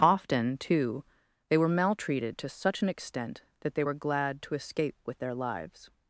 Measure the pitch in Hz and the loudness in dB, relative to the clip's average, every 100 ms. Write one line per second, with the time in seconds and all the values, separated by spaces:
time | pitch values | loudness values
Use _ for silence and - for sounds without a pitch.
0 | 160 190 - 131 117 135 - 165 123 120 | 8 6 2 2 2 -2 0 2 2 -4
1 | - _ _ _ _ 160 165 175 185 208 | -10 _ _ _ _ 2 4 4 2 0
2 | - 135 117 - 135 - 190 - 196 - | -2 -2 -2 -6 -10 -2 -2 0 -2 -2
3 | - 127 117 - _ _ 156 156 147 143 | -8 -6 -6 -10 _ _ -4 -2 -2 -2
4 | 147 143 139 135 - 143 - - 151 _ | -2 0 -2 -4 -8 -8 -6 -4 -4 _
5 | - - 127 123 123 98 80 - - _ | -12 -6 -6 -4 -4 -4 -8 -16 -20 _